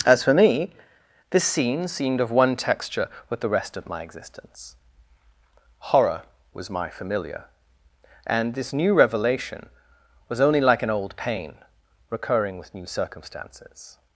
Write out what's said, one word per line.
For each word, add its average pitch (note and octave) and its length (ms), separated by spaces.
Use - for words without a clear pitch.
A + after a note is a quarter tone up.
As B2 180
for C#3 100
me, E3 380
this F3+ 140
scene D3 440
seemed C3 340
of A#2 100
one B2+ 240
texture - 520
with - 120
the A2+ 80
rest G2+ 280
of F#2 100
my E2+ 140
existence: - 760
horror F#2+ 460
was - 160
my F2 200
familiar, E2 560
and A2+ 300
this C3 180
new E3+ 220
revelation A#2+ 760
was A#2+ 140
only D3 180
like B2+ 220
an A#2 80
old G2+ 260
pain F#2+ 380
recurring A2 480
with F2 160
new F2+ 140
circumstances. - 1120